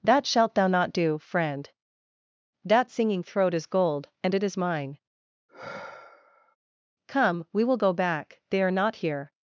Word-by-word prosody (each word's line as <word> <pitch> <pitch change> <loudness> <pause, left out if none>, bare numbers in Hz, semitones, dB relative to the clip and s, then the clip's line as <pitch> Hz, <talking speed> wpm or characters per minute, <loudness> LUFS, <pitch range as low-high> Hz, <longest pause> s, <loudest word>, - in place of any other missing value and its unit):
"That 270 +6 +5
shalt 225 -2 +3
thou 195 -3 +4
not 180 -1 +1
do, 160 -4 0
friend; 155 -4 -3 1.0
that 225 +6 +4
singing 215 -6 -1
throat 185 0 0
is 165 -2 -3
gold 165 -7 0
and 185 +1 0
it 195 - +1
is 200 -1 -3
mine. 155 -6 -3 2.1
Come, 205 -12 +1
we 210 +2 +2
will 255 +2 +2
go 200 -5 +2
back; 175 -5 -3
they 195 -1 +1
are 185 - +2
not 210 +4 0
here." 145 -6 -5
185 Hz, 150 wpm, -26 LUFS, 165-210 Hz, 2.1 s, That